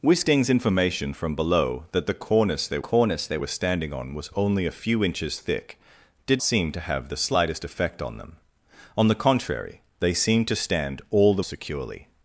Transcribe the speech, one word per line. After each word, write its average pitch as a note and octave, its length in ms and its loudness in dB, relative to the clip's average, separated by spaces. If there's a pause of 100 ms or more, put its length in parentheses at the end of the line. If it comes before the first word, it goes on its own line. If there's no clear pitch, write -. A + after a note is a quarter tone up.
Wisting's C#3+ 460 4
information F#2 640 2
from D#2 220 -4
below D#2 560 0
that F2+ 160 0
the G2+ 80 -2
cornice G#2 520 0
they D2 120 -4
cornice G#2+ 480 0
they D#2+ 120 -4
were C#2 100 -4
standing F2 460 -2
on C2 200 -8
was D2 220 -10
only G2+ 300 0
a D#2 80 -2
few A2 320 -2
inches E2 340 -4
thick - 400 -4 (480)
did C3 160 2
seem E2+ 320 0
to E2+ 80 -8
have C#2 260 -4
the C#2 80 -6
slightest E2 480 0
effect E2 380 -4
on A1+ 160 -8
them; D#2 180 -16 (600)
on A2 100 6
the A2 80 4
contrary, C#2+ 640 0 (220)
they F2 120 4
seemed A2+ 320 2
to A2 100 -2
stand C#2+ 540 -4
all G#2 240 6
the F#2+ 100 0
securely. B1 680 -8 (160)